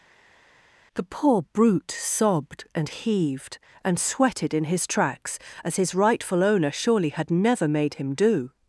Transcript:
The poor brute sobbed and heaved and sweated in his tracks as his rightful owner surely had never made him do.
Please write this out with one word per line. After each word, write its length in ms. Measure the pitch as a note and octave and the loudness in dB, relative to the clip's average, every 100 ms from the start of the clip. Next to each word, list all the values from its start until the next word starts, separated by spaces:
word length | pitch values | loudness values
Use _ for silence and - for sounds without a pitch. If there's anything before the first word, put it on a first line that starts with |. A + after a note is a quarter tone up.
| _ _ _ _ _ _ _ _ _ - | _ _ _ _ _ _ _ _ _ -10
The 80 | |
poor 400 | F3+ - D4 A3 C#3+ | -10 0 4 4 0
brute 380 | - A3+ F3 - | 4 4 4 -2
sobbed 720 | - - - A3 E3+ C#3+ - - | -10 -6 0 2 2 -2 -18 -10
and 160 | - D3+ | -6 -6
heaved 680 | - A#3 G#3 D#3 C3+ - - _ - | -6 -2 0 0 -4 -10 -20 _ -6
and 160 | F#3+ F3 | -2 -2
sweated 560 | - - C4 - D#3 D#3 | -2 0 0 0 -2 -2
in 80 | |
his 240 | D#3 F3+ - | -2 -2 -2
tracks 500 | - D#3 B2 - - - - | 0 0 -2 -12 -12 -14 -10
as 120 | E3 F3 | -6 -2
his 180 | F#3 | -2
rightful 480 | F3+ G#3 A#3+ - F3+ | 2 2 0 -2 0
owner 300 | G3 G#3 C#3+ | 2 2 0
surely 380 | - - A3+ D#3+ | 0 0 2 0
had 200 | - D3+ | -4 -2
never 380 | E3+ A3 B3 D#3 | 0 2 2 0
made 280 | D3+ D3 - | 2 0 -2
him 200 | C3+ C#3 | -6 0
do. 360 | G#3+ F#3+ B2 _ | 2 2 -4 _